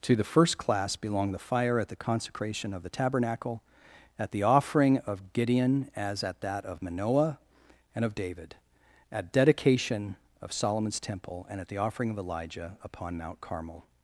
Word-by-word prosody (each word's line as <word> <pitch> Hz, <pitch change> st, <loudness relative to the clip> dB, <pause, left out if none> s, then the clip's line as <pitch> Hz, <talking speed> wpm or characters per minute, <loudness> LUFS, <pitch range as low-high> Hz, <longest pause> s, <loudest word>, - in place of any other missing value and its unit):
To 125 Hz, -, +6 dB
the 105 Hz, -, +1 dB
first 165 Hz, +10 st, +5 dB
class 100 Hz, -1 st, 0 dB
belong 100 Hz, -2 st, -2 dB
the 95 Hz, -, -6 dB
fire 120 Hz, -1 st, +1 dB
at 105 Hz, -, -3 dB
the -, -, -10 dB
consecration 110 Hz, -2 st, -4 dB
of 90 Hz, -2 st, -10 dB
the 90 Hz, -, -9 dB
Tabernacle, 120 Hz, -3 st, -1 dB, 0.6 s
at -, -, -5 dB
the 105 Hz, -, -2 dB
offering 140 Hz, +2 st, +6 dB
of 95 Hz, -4 st, -8 dB
Gideon 125 Hz, +3 st, +3 dB
as 100 Hz, 0 st, -3 dB
at 95 Hz, -2 st, -5 dB
that 100 Hz, 0 st, -4 dB
of 90 Hz, -2 st, -9 dB
Manoah 120 Hz, -, +1 dB, 0.6 s
and 115 Hz, -, 0 dB
of 110 Hz, -2 st, -2 dB
David; 90 Hz, -3 st, -8 dB, 0.6 s
at 100 Hz, -6 st, -5 dB
dedication 130 Hz, -8 st, +4 dB, 0.3 s
of -, -, -10 dB
Solomon's 110 Hz, +1 st, 0 dB
Temple, 90 Hz, -3 st, -9 dB
and 100 Hz, -2 st, -8 dB
at 90 Hz, -, -12 dB
the 100 Hz, -, -8 dB
offering 110 Hz, +3 st, -1 dB
of 105 Hz, -, -6 dB
Elijah 85 Hz, 0 st, -8 dB
upon 85 Hz, -1 st, -9 dB
Mount 85 Hz, +2 st, -10 dB
Carmel. 85 Hz, -1 st, -9 dB
105 Hz, 170 wpm, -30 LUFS, 95-120 Hz, 0.6 s, To